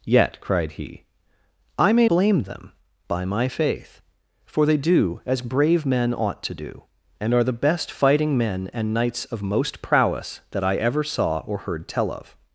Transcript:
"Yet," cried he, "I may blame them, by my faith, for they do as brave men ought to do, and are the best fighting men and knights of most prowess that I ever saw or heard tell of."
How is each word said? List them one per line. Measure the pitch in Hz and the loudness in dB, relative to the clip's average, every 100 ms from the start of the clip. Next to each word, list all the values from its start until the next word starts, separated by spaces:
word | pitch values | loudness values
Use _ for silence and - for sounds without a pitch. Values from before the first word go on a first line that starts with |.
"Yet," | - 117 85 - | 4 4 4 -2
cried | - 92 78 | 0 0 0
he, | - 73 - _ _ _ _ _ _ _ - | -6 -10 -12 _ _ _ _ _ _ _ 0
"I | 170 | 2
may | 233 233 | 4 4
blame | 170 202 185 | 4 4 2
them, | 95 - - _ _ _ _ | -2 -10 -14 _ _ _ _
by | 87 92 | -2 0
my | 104 127 | -2 -2
faith, | - 151 85 - - _ _ _ _ _ | 0 -2 -2 -10 -20 _ _ _ _ _
for | - | 0
they | 151 151 | 2 2
do | 151 175 95 85 - | 4 4 2 -2 -4
as | 127 | -4
brave | 120 127 151 170 | -2 0 2 2
men | 143 127 120 | 2 0 0
ought | 117 107 - | 0 -2 -4
to | - | -8
do, | 80 71 - _ _ _ _ | -8 -10 -12 _ _ _ _
and | 107 | 0
are | 120 | 2
the | 120 | 0
best | 117 143 170 - | 0 0 0 -6
fighting | - 135 151 151 131 | 0 2 2 2 0
men | 117 92 95 | 0 -2 -4
and | 117 110 | -4 -2
knights | 110 123 - - | 0 -2 -4 -8
of | 107 | -6
most | 98 107 143 - | -2 0 -2 -8
prowess | - 139 110 73 - - _ | 0 2 2 0 -10 -16 _
that | 101 | -2
I | 92 92 | 0 0
ever | 113 143 | 0 -2
saw | 147 - 90 80 | -4 -2 0 -2
or | - 101 | -4 -6
heard | - 82 85 | -4 -8 -6
tell | - 104 | -4 -4
of." | 52 - _ _ | -6 -14 _ _